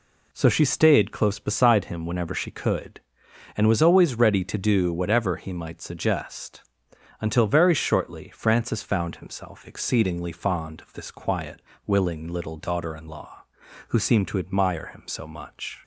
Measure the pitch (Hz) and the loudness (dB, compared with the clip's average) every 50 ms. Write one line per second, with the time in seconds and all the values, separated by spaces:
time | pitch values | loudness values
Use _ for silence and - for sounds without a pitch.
0 | _ _ _ _ _ _ _ - - 123 - - 151 - - - - 160 151 117 | _ _ _ _ _ _ _ 2 2 4 4 4 2 2 4 4 6 8 8 6
1 | 98 - - - 120 104 98 - _ - - - 127 120 117 104 - - 90 82 | 4 2 0 0 0 0 0 -2 _ -6 0 4 4 6 6 4 2 -2 -6 -6
2 | 82 85 87 90 87 78 - - - 98 - - - 113 98 80 - - _ - | -4 -4 -2 -2 -2 -2 -4 -6 -6 -8 -10 -4 -2 -2 -2 -2 -4 -10 _ -20
3 | _ _ _ _ _ _ - - - - - - 107 110 113 110 151 170 180 190 | _ _ _ _ _ _ -20 -20 -20 -10 -2 2 4 4 4 6 6 6 6 6
4 | 180 147 123 110 120 110 104 98 90 - - 98 95 107 104 98 90 87 85 85 | 4 4 4 2 4 4 4 2 0 -2 -4 -2 2 2 2 4 2 2 0 -2
5 | 90 92 110 120 113 98 85 - - 98 90 85 82 82 82 _ - - 87 80 | 0 0 0 0 0 0 -4 -4 -6 -8 -6 -6 -8 -8 -10 _ -12 -12 -10 -4
6 | - 110 98 - - - - - - - - - _ _ _ _ _ _ - _ | -2 -2 -2 -2 -4 -10 -14 -16 -16 -16 -18 -20 _ _ _ _ _ _ -20 _
7 | _ - - _ 110 110 - 123 113 101 113 151 175 185 160 - - - 113 95 | _ -20 -10 _ -6 0 2 2 2 4 4 4 4 4 2 0 0 0 0 0
8 | - - 82 80 80 - - - - 113 110 117 - - 113 - - - 101 90 | 0 -2 -10 -12 -12 -14 -18 -2 0 2 2 2 0 -2 -6 -6 -2 -2 -2 -2
9 | 87 85 - - 85 82 - - - - 92 - - - - - - - 131 117 | 0 -4 -6 -10 -14 -16 -14 -14 -14 -16 -16 -18 -18 -18 -12 -10 -4 0 2 2
10 | 107 95 87 85 87 87 85 - - 98 90 85 80 78 80 80 - _ _ - | 2 2 0 -2 -4 -6 -8 -4 -2 -2 -2 -2 -4 -8 -12 -14 -18 _ _ -14
11 | - - - - - - 92 87 82 76 - - _ _ - _ _ - 98 101 | -14 -14 -16 -8 -4 -4 -2 -2 -4 -8 -12 -16 _ _ -20 _ _ 0 0 2
12 | 95 87 82 78 80 82 85 87 85 82 80 80 - 90 87 87 80 80 78 76 | 2 0 -2 -4 -8 -6 -6 -6 -6 -6 -10 -8 -4 -4 -4 -2 -4 -6 -8 -10
13 | 76 80 78 78 - - - - - _ _ _ - - - - - _ - 113 | -12 -12 -12 -12 -14 -14 -18 -20 -20 _ _ _ -20 -20 -20 -20 -6 _ 0 0
14 | - - 120 107 95 - - 98 85 90 95 101 95 92 87 80 78 - - - | 2 2 2 2 2 0 -2 -4 -4 -2 0 0 2 0 0 -4 -8 -12 -16 -18
15 | - - - - 80 80 78 78 73 - _ - - - - - - | -14 -12 -10 -10 -10 -12 -12 -14 -14 -16 _ -14 -14 -14 -14 -14 -18